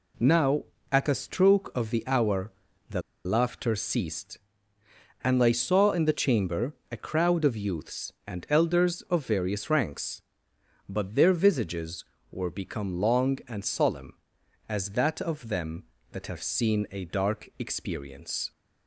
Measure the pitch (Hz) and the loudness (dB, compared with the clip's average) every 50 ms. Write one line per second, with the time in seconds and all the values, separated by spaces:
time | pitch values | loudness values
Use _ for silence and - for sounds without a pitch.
0 | _ _ _ - 113 139 165 170 147 135 143 151 - - _ _ _ _ - 139 | _ _ _ 2 2 4 4 4 4 2 0 0 -4 -10 _ _ _ _ 0 2
1 | - - 135 - - - - - 185 196 202 196 202 - - 127 117 110 120 113 | 2 2 0 0 -2 -10 2 4 6 6 6 6 2 -2 -4 -4 -2 0 -2 -2
2 | - 127 135 127 113 107 98 95 95 110 _ _ _ _ _ _ _ _ 107 92 | 0 0 0 2 2 2 2 0 -2 -6 _ _ _ _ _ _ _ _ -6 -6
3 | - _ _ _ _ 90 101 113 123 120 - - - 120 110 104 - - - 123 | -6 _ _ _ _ 0 2 2 0 0 -4 -4 -2 -2 -2 -2 -4 -4 -2 -2
4 | 92 80 - - - _ - - _ _ _ _ _ _ _ _ _ _ - - | -2 -4 -6 -10 -12 _ -18 -20 _ _ _ _ _ _ _ _ _ _ -20 -20
5 | - _ _ _ - 127 131 123 123 120 117 - - - 185 190 202 208 - 180 | -20 _ _ _ -2 0 2 4 4 4 4 2 0 2 4 4 4 4 4 2
6 | 160 151 151 - - 139 120 107 95 85 87 87 110 147 - _ _ _ 127 - | 2 2 0 0 2 2 2 2 2 0 0 -2 -2 -4 -6 _ _ _ -12 -10
7 | - - - 156 170 175 175 165 147 139 117 107 101 101 90 78 - - - - | -10 -4 0 2 2 2 2 4 2 2 0 0 -2 -2 -2 -4 -6 -10 -12 -12
8 | - - _ _ _ - 90 90 - - 147 156 170 165 170 175 180 175 170 - | -12 -12 _ _ _ -8 -8 -8 -2 2 2 2 4 4 2 2 2 2 0 -6
9 | - _ 180 165 143 - 110 95 90 92 101 101 - - 156 151 113 76 71 - | -4 _ -2 -2 0 0 0 0 2 0 -2 -4 -2 0 0 0 0 -2 -6 -10
10 | - - - - _ _ _ _ _ _ _ _ _ _ _ _ _ - 98 107 | -10 -10 -12 -14 _ _ _ _ _ _ _ _ _ _ _ _ _ -4 -2 -2
11 | 98 95 107 131 156 185 185 160 175 202 170 139 107 80 85 82 82 82 85 - | -2 0 4 4 4 4 4 6 4 4 4 4 -4 -2 -4 -6 -6 -6 -8 -12
12 | - _ _ _ _ _ - 95 92 87 82 101 95 - - 110 104 98 90 87 | -16 _ _ _ _ _ -6 -4 -4 -4 -4 -6 -8 -6 -6 -4 -4 -2 -2 0
13 | 98 113 120 123 127 135 135 127 - - 113 101 101 - - - 156 127 85 69 | 2 2 2 2 2 0 -2 -2 -6 -8 -8 -6 -6 -6 0 0 0 0 0 -4
14 | 67 69 - _ _ _ _ _ _ _ _ _ _ - 110 101 90 98 98 120 | -12 -16 -18 _ _ _ _ _ _ _ _ _ _ -4 -4 -4 -4 -2 0 0
15 | 131 156 156 - 180 170 156 - - 110 107 90 82 80 80 82 - _ _ _ | 0 0 0 -2 -4 -4 -4 -6 -4 -4 -2 -2 -2 -4 -6 -8 -10 _ _ _
16 | _ _ - 95 - - 90 82 - - - - 120 110 110 104 104 - - 101 | _ _ -10 -10 -6 -6 -8 -6 -6 -6 -2 0 0 2 2 0 0 -2 -6 -8
17 | 95 85 - 98 95 101 107 - - - _ - 110 - - - _ - 85 76 | -8 -4 -2 0 0 0 -2 -4 -8 -20 _ -10 -8 -6 -6 -8 _ -6 -6 -6
18 | 69 69 67 71 82 - - - - - _ _ _ _ _ _ _ | -6 -10 -14 -14 -10 -8 -8 -8 -8 -8 _ _ _ _ _ _ _